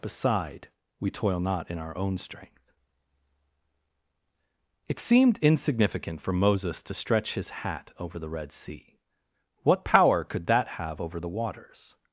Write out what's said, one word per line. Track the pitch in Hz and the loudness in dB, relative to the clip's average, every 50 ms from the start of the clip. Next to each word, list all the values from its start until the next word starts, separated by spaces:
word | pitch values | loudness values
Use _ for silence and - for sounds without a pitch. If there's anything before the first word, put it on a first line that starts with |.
Beside, | - 104 - - - 131 113 98 85 76 69 71 - _ _ _ _ _ _ _ | -8 -8 -8 -2 0 0 0 0 -2 -4 -10 -14 -18 _ _ _ _ _ _ _
we | - 98 | -4 -4
toil | - - - 101 92 90 | -4 0 -2 0 0 0
not | 87 95 95 87 - - | 0 0 -2 -2 -4 -6
in | 87 | -8
our | 82 80 80 82 | -8 -6 -8 -6
own | 90 98 98 95 | -4 -4 -4 -4
strength. | 92 - - - - - _ _ _ _ _ _ _ _ _ _ _ _ _ _ _ _ _ _ _ _ _ _ _ _ _ _ _ _ _ _ _ _ _ _ _ _ _ _ _ _ _ _ _ _ _ _ _ _ | -4 -6 -10 -14 -16 -18 _ _ _ _ _ _ _ _ _ _ _ _ _ _ _ _ _ _ _ _ _ _ _ _ _ _ _ _ _ _ _ _ _ _ _ _ _ _ _ _ _ _ _ _ _ _ _ _
It | _ - - | _ -4 -2
seemed | - - 240 247 262 254 202 - | 2 4 6 6 6 6 4 6
insignificant | - 147 160 147 - - 127 113 107 98 - 90 - 92 82 78 | 4 4 4 4 2 0 2 2 2 2 2 -4 -6 -6 -8 -6
for | - 95 92 | -4 -2 2
Moses | 90 98 104 104 98 92 87 78 - - | 4 4 4 4 4 0 -4 -6 -6 -8
to | - - | -10 -8
stretch | - - - 117 110 - - - | -8 0 2 2 2 2 -2 -6
his | 104 90 - | -6 -6 -8
hat | - - - 101 82 71 - - _ | -10 -6 -6 -6 -6 -6 -10 -16 _
over | - 90 85 87 85 | -10 -10 -8 -8 -8
the | 78 78 | -8 -6
Red | 80 80 76 76 | -6 -8 -8 -8
Sea. | - - - - 80 - _ _ _ _ _ _ _ _ _ _ _ _ _ _ _ _ _ | -10 -12 -10 -10 -12 -14 _ _ _ _ _ _ _ _ _ _ _ _ _ _ _ _ _
What | 135 180 185 _ | 2 2 2 _
power | - - 196 185 139 98 85 80 | 4 6 6 8 6 4 2 0
could | _ - 95 85 | _ -6 -4 2
that | - 113 123 117 - | 2 2 2 2 -2
have | - - 87 80 78 78 | -8 -8 -6 -6 -6 -6
over | 87 80 82 85 | -6 -6 -6 -6
the | 82 85 | -6 -6
waters? | 87 110 117 107 - - - - - - - - - _ _ _ | -4 -4 -6 -6 -8 -10 -18 -20 -20 -20 -20 -20 -20 _ _ _